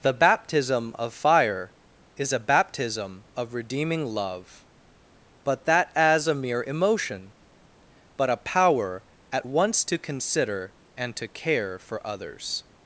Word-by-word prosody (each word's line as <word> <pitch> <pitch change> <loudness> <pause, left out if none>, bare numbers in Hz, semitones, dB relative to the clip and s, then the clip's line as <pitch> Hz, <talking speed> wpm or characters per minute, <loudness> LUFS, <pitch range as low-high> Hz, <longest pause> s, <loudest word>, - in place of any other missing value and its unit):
The 135 - +3
baptism 135 - +3
of 115 0 -5
fire 145 - +3 0.4
is 140 -1 -2
a - - +1
baptism 110 -2 0
of 120 -1 -6
redeeming 145 +6 -3
love, 95 -5 -7 0.8
but 135 -1 -2
that 165 +3 +4
as 160 0 +5
a 160 - +4
mere 125 -4 -3
emotion, 140 - -1 0.8
but 135 - +2
a 120 -2 +1
power 175 - +2 0.3
at - - -2
once 165 - +3
to 170 - 0
consider 125 - -3 0.2
and 125 -2 -5
to 115 - -5
care 100 - -2
for - - -10
others. - - -6
130 Hz, 130 wpm, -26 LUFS, 110-160 Hz, 0.8 s, as